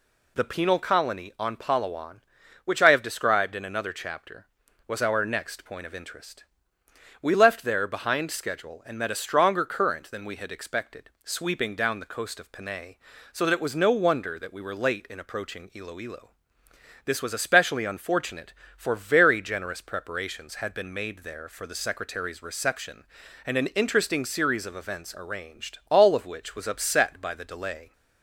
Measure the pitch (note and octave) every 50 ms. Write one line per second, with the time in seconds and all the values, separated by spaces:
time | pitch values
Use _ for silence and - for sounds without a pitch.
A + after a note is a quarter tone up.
0 | _ _ _ _ _ _ _ - A#2+ - - E3 E3+ F#3 F#3 F3 - - G3 F3+
1 | D#3 B2 G#2+ F#2 F2 G2 _ - G#2+ A2+ A2+ - - - C3+ B2+ G#2+ F#2 E2+ E2
2 | D#2+ E2 F#2 A2+ _ _ _ _ - - - - _ - F#3 - F3+ E3 D3 C3
3 | A#2 A#2 - - - A#2 A2 G#2 G2 F#2+ G2+ G2+ G2 F#2+ G2 G#2+ G#2 F#2+ F2+ -
4 | - F2+ E2 D#2 _ - - - - _ _ _ _ _ _ _ _ - A2 A2
5 | A#2+ A2 A2 G#2+ G#2 G#2+ A#2 G#2+ - - - - - - G2 F2+ F2 E2 F2+ F2+
6 | E2+ - - - - - - - - _ _ _ _ _ _ _ _ _ _ -
7 | - - - - - C#3+ F3 F#3+ A3 A#3 A3+ - - A#2 A2 G2 G2+ G2+ G#2 G2+
8 | - A#2+ B2 C#3+ D#3+ D#3 - - - G#2 F2+ - - D#2+ E2 - - - A2+ A2+
9 | A2+ A2 G#2 - - - - D3 E3+ F#3+ G3 F3+ D#3 - - - G3 D#3 E2+ D#2
10 | C#2+ - - G#2 G2+ G#2 G2 F#2 G2 - F#2+ - - - - A#2 - _ - -
11 | _ - _ _ _ - - - E3 F3 F3+ - B2 G#2+ G2+ G2+ A2+ A2+ A2 G2+
12 | F2+ _ - - A2+ G#2 - - - _ - - G2 G2 G2 F2+ E2+ F#2 F#2+ _
13 | _ - - - - - _ - F3 E3 E3+ E3+ D#3+ C#3+ B2 D#3 F3+ G#3 B3 A3
14 | F3+ F3 D#3+ C3 F#2 F2+ E2 E2 - - F#2+ G2 F#2+ G2 G2 G2 A#2+ C3 A#2 G2+
15 | - - G2+ F#2+ F2 - - G#2 G2 - - F2 E2+ D#2+ _ G2 F#2+ F2 E2+ F#2
16 | A2+ A#2+ F#2 - - - _ _ _ _ _ _ _ _ _ _ - - - -
17 | _ - C3+ - - A#2 A2 G#2+ - - - F3+ F3 - D3 B2+ A2 G2+ G2 F#2
18 | - - F3 F3 - - F#2+ E2+ - - - _ - - - _ - B2+ A#2 G#2
19 | G2 G2+ C#3+ D#3+ F3 D#3+ B2 G#2+ G2 G2 G#2+ G2 F#2 F2+ F2+ - - - - F#2
20 | - - E2+ F2+ F#2+ F#2 - - D#2 D2 - - A2+ G#2+ F#2+ G#2 F#2+ F#2 F#2 G2+
21 | G#2 G#2+ G2+ F#2+ F2+ E2+ D#2+ D#2 D#2+ E2 - - G2 E2 F2 - - A2 G2+ -
22 | G2+ - - G2 F2+ F2+ E2 - E2+ E2+ - - - C3+ B2+ - - - C2+ A1+
23 | - _ - - - - - - - B2+ B2+ C3 C3 - - G3 A#3 B3 - A3
24 | G3 - E3+ D3 B2+ - - D#3 D#3 C#3+ B2 A2 F#2+ G2 F2 F#2 F2 G#2 G2+ F2
25 | E2+ - - F#2 F2+ F2 G#2 G2 E2 D#2+ D#2 D2+ - - - - _ _ D3+ F#3
26 | G#3+ G3+ D#3+ B2 - F2+ E2+ D#2 - - - G#2 F#2+ G#2+ G2+ - - - - D#3
27 | B2 - - - F#2 F2 E2+ D#2+ F2+ - F2 E2+ F#2 F#2+ E2+ D#2 E2 D#2+ _ _
28 | _ _ _ _